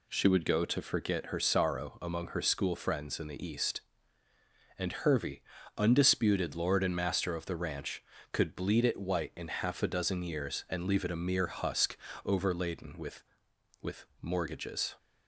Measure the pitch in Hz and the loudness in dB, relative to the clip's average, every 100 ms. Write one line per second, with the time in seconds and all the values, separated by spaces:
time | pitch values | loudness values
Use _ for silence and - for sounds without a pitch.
0 | _ - 101 92 80 80 85 - - 87 | _ 2 6 6 4 0 2 -2 -2 -4
1 | - 85 - 87 - 92 82 67 71 - | -2 -4 -2 -4 2 2 2 0 -6 -6
2 | 87 85 85 90 - - 95 85 - 78 | -4 -4 -4 -2 -2 0 0 0 -2 -4
3 | 73 - 76 71 85 73 - - _ _ | -4 -6 -6 -6 -6 -4 -6 -6 _ _
4 | _ _ _ _ _ _ _ - 92 - | _ _ _ _ _ _ _ -4 -4 0
5 | 147 131 85 69 _ - - - 107 123 | 4 4 2 -8 _ -20 -14 2 6 6
6 | 135 - 107 98 85 80 85 95 95 90 | 6 4 4 4 2 0 2 4 2 2
7 | 87 - - 82 - 85 85 71 - - | 0 -2 -2 -4 -4 -2 -2 -4 -6 -10
8 | _ - - - 85 - 92 113 117 104 | _ -20 -6 0 0 0 2 4 4 0
9 | 92 90 76 - 82 - 92 - 92 90 | -2 -2 -2 -8 -8 -4 -4 -2 -2 0
10 | 87 92 87 76 71 - - 90 92 98 | 0 -2 -2 -4 -4 -6 -4 -4 2 2
11 | 85 85 87 92 90 - 78 - - - | 2 -2 0 0 0 -2 -2 0 -2 -4
12 | - - - 98 95 87 87 82 73 73 | -14 -6 0 2 2 0 -2 -2 -10 -8
13 | 76 - _ _ _ _ _ _ - - | -8 -10 _ _ _ _ _ _ -8 -8
14 | - _ 85 90 82 76 - - - - | -16 _ -2 -2 -2 -4 -6 -6 -6 -8
15 | _ _ | _ _